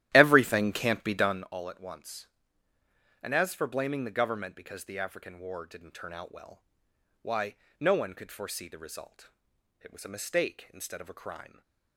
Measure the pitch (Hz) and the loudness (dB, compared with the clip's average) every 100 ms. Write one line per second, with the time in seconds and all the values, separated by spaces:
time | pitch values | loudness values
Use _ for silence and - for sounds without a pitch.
0 | _ 135 147 143 120 110 104 - 120 107 | _ 10 12 10 8 2 2 2 0 0
1 | 110 98 98 95 92 92 90 92 92 80 | -2 2 2 2 -8 -8 -8 -10 -14 -14
2 | - - - _ _ _ _ _ _ _ | -14 -16 -18 _ _ _ _ _ _ _
3 | _ _ 117 143 185 - 135 127 139 143 | _ _ -2 0 0 -2 -4 -2 -2 -4
4 | 120 98 117 110 95 - - 98 - 98 | -4 0 0 0 -6 -12 -14 -14 -8 -6
5 | 95 95 - 90 92 90 82 87 82 - | -6 -8 -16 -12 -8 -8 -10 -16 -16 -14
6 | 87 85 87 80 - - _ _ _ _ | -10 -10 -12 -14 -16 -20 _ _ _ _
7 | _ _ - 110 104 - _ _ 156 190 | _ _ -4 -2 -2 -8 _ _ 2 2
8 | 101 90 87 - 101 - 85 82 78 - | 0 -8 -14 -10 -8 -8 -10 -12 -12 -12
9 | - - - _ _ _ _ _ - - | -14 -20 -20 _ _ _ _ _ -20 -14
10 | 98 101 - 175 147 - - 92 - 90 | -12 -10 -2 -2 -2 -6 -20 -14 -12 -12
11 | 87 - 101 80 - - _ _ _ | -12 -12 -12 -12 -16 -20 _ _ _